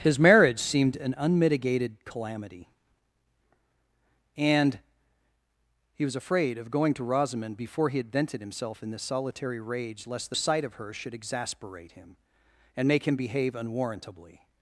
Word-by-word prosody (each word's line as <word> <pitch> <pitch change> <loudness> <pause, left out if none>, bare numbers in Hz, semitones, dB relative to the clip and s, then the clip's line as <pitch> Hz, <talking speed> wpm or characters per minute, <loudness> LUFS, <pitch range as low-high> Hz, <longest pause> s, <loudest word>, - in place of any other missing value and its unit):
His 155 -3 +4
marriage 165 - +9
seemed 135 +2 +2
an 135 -3 -4
unmitigated 130 -7 +1
calamity; 105 -6 -10 1.7
and 145 -2 +3 1.1
he - - -5
was 135 -2 -2
afraid 140 -3 0
of 115 0 -12
going 150 0 +2
to 130 - -8
Rosamond 120 -4 -2
before 150 +8 -2
he 140 - -4
had 120 -4 -5
vented 140 -3 -2
himself 105 +2 -9
in 110 - -9
this 110 -2 -8
solitary 130 0 -5
rage, 115 -2 -8
lest 120 +1 -7
the - - -6
sight 155 +2 +1
of 125 -7 -8
her 105 -1 -12
should 120 +3 -10
exasperate 110 -7 -8
him - - -23 0.6
and 130 +2 +1
make 145 0 +3
him 145 -2 +2
behave 130 0 -2
unwarrantably. 115 -7 -8
125 Hz, 150 wpm, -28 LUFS, 110-145 Hz, 1.7 s, marriage